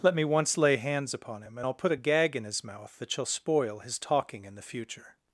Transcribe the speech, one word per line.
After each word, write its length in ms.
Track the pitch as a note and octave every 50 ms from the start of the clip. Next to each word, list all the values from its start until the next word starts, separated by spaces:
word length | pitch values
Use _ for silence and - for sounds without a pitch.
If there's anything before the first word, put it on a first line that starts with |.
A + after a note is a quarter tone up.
| -
Let 120 | F3+ F3
me 80 | D#3+ D#3
once 340 | D3 D3+ D#3 D3+ - -
lay 200 | E3+ D#3 C#3+ C#3
hands 360 | A#2 A2 C#3+ C#3+ C#3+ C#3+ B2+ -
upon 300 | A#2 - - A2 G#2
him, 180 | G#2+ A2 A2+ A#2+
and 80 | B2
I'll 80 | C3
put 180 | C3 - - F3+
a 60 | D#3+
gag 400 | C3 A#2+ D3 D3+ D#3 E3 D#3+ C3+
in 80 | B2
his 220 | A2 G#2 G#2 - -
mouth 340 | G#2+ G2 G#2 G#2 G#2 - -
that 140 | B2 -
shall 120 | - - B2+
spoil 540 | - - - _ - D#3 D3+ C3 G#2+ G#2 G#2+
his 180 | G#2 B2 A#2+
talking 460 | - - - D3 C#3+ C3 - - G#2
in 140 | G2+ G2+ G2
the 60 | G2+
future." 520 | - - - B2 A2+ - - A2 - - _ _ _ _